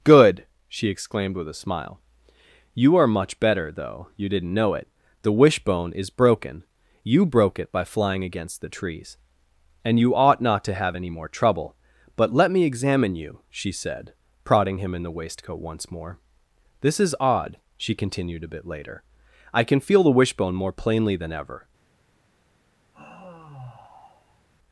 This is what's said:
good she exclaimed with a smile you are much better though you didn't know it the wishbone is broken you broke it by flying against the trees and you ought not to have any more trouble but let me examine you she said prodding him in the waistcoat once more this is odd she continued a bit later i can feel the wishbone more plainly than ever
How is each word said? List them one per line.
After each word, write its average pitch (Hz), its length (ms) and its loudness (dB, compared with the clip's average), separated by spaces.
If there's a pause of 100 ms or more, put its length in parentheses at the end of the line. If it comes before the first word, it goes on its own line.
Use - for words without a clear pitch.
good 123 420 8 (220)
she - 220 -4
exclaimed 98 460 -6
with 85 120 -6
a 76 60 -12
smile 80 460 -8 (720)
you 135 220 4
are 160 120 4
much 101 320 -2
better 95 320 0
though 73 460 -12
you 101 120 -6
didn't 90 260 -4
know 104 200 0
it - 120 -8 (360)
the 107 100 0
wishbone 104 600 4
is 92 160 -8
broken 107 540 0 (400)
you 139 220 2
broke 117 340 2
it 85 140 -10
by 90 140 -2
flying 98 360 -2
against 87 380 -10
the 82 80 -12
trees - 480 -10 (680)
and 117 120 2
you 120 160 4
ought 135 280 4
not 110 240 0
to 101 80 -4
have 90 240 -6
any 90 160 -10
more 80 180 -12
trouble 92 460 -2 (420)
but 110 160 0
let 175 180 2
me 185 120 2
examine 131 520 0
you 78 260 -14 (100)
she - 200 -8
said - 420 -10 (320)
prodding 98 340 2
him 92 160 -6
in 87 80 -6
the 85 140 -10
waistcoat 82 420 -12
once 80 320 -14
more 87 280 -14 (600)
this 147 180 0
is 185 220 0
odd 120 380 -2 (180)
she - 160 -6
continued 87 500 -6
a 80 120 -14
bit 78 100 -14
later 78 380 -14 (500)
i 120 100 2
can 139 160 2
feel 196 240 4
the 156 80 6
wishbone 113 440 2
more 95 180 -4
plainly 110 440 0
than 82 160 -8
ever 76 340 -12 (3000)